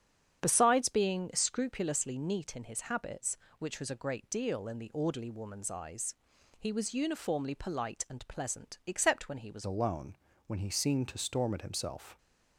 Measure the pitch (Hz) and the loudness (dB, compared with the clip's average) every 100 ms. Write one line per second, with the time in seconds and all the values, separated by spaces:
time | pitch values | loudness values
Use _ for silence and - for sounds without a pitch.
0 | _ _ _ _ - - 233 254 247 214 | _ _ _ _ 4 8 10 8 6 4
1 | 190 185 185 - - - 254 - 170 147 | 4 2 0 0 2 2 -2 0 0 0
2 | 135 131 156 202 147 123 113 110 - 233 | 0 -2 0 -2 -2 -8 -8 -8 -4 -4
3 | - - - - - - 156 - 135 131 | -4 -4 -4 -6 -12 -6 -6 -4 -6 -4
4 | 139 120 - 214 247 127 104 117 113 151 | -2 -4 -2 -2 0 0 -2 -6 -4 0
5 | 156 143 117 110 104 101 98 90 80 98 | 0 0 -6 -6 -8 -6 -6 -6 -6 -6
6 | - - _ _ - - 214 214 214 247 | -6 -8 _ _ -20 -6 -2 0 -2 0
7 | 311 311 - 147 135 139 196 143 113 110 | 0 -2 0 0 0 -2 -2 -2 -2 -4
8 | - 127 - - - - - - - - | -8 -8 -8 -4 -4 -4 -10 -12 -8 2
9 | 330 - - 131 107 107 98 98 113 80 | 2 2 -4 -8 -6 -6 -2 2 2 2
10 | 69 - _ _ - 104 98 - 147 139 | -6 -14 _ _ -6 -2 0 2 4 2
11 | 123 - - 131 120 98 - - 85 - | 0 -2 -2 2 2 0 -2 -4 -4 -6
12 | - - _ _ _ | -14 -20 _ _ _